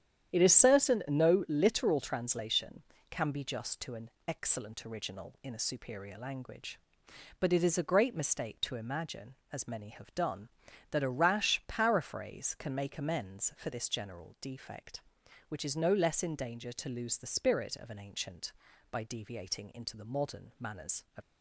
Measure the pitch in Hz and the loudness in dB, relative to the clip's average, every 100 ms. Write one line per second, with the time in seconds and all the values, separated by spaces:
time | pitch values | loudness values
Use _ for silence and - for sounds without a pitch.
0 | _ _ _ 180 180 - 254 220 - 220 | _ _ _ 6 8 10 10 8 6 2
1 | - 147 160 190 165 147 202 - 226 151 | 2 6 8 6 4 4 4 4 2 2
2 | - 127 120 117 110 - - - _ _ | 2 -4 -2 -4 0 -2 -2 -16 _ _
3 | _ - 151 143 135 120 - - - 117 | _ -2 -2 -2 -4 -6 -6 -8 -8 -8
4 | 113 _ - 156 - - 107 110 113 110 | -10 _ -8 -6 -4 -4 -6 -10 -8 -8
5 | - 98 85 - 135 113 - 127 - 104 | -8 -8 -12 -12 -10 -6 -4 -6 -8 -10
6 | 101 98 127 135 127 120 - - _ _ | -10 -10 -8 -8 -10 -12 -14 -14 _ _
7 | - - - - 180 175 175 170 156 190 | -20 -20 -20 -2 4 6 6 2 4 6
8 | 247 165 143 - 117 - - 120 113 147 | 4 0 -2 -2 -4 -6 -6 -6 -4 -4
9 | 165 - 110 - _ 143 - 113 104 - | -4 -10 -14 -20 _ -10 -6 -8 -10 -14
10 | - - 165 98 107 _ - - _ 151 | -8 -2 0 -2 -10 _ -20 -20 _ 0
11 | 135 127 170 208 - - - - 226 202 | 0 4 4 4 2 0 -2 2 4 4
12 | - 104 98 101 - - 147 135 139 - | 0 -8 -8 -8 -8 -6 -6 -4 -4 -4
13 | 143 165 95 98 - - 160 120 - - | -2 -2 -4 -6 -8 -6 -8 -6 -4 -4
14 | 101 87 82 - 139 131 - 107 - - | -6 -12 -16 -12 -12 -10 -12 -14 -14 -18
15 | _ _ - - _ 151 147 147 165 202 | _ _ -20 -20 _ -6 -4 2 4 4
16 | 165 - 170 151 123 117 123 - 135 120 | 4 2 -4 -4 -6 -6 -8 -8 -6 -6
17 | 120 - 127 - 262 170 107 - - 101 | -4 -6 -4 0 2 2 -2 -10 -10 -12
18 | 101 - - 85 - - - - _ 117 | -10 -8 -8 -8 -14 -14 -20 -20 _ -8
19 | 110 117 104 117 95 - 101 120 113 110 | -6 -10 -8 -10 -6 -8 -8 -10 -12 -10
20 | 110 139 143 - - _ 117 101 76 - | -6 -4 -4 -6 -14 _ -10 -8 -8 -8
21 | _ - _ _ | _ -18 _ _